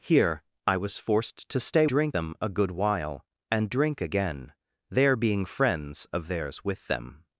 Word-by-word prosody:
Here - - +4 0.2
I 95 - +4
was 100 +2 0
forced 110 +1 -1
to 130 - 0
stay 155 +5 +4
drink 150 -1 +2
them 80 - -3
a 110 - -1
good 100 -1 0
while 85 -7 -1 0.3
and 110 -1 +2
drink 145 +5 +1
again, 85 - -2 0.4
there 135 0 +5
being 105 -4 +1
friends 80 - 0
of 85 -2 -3
theirs 90 -3 -4
with - - -4
them. 60 +7 -5
100 Hz, 170 wpm, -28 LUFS, 85-125 Hz, 0.4 s, there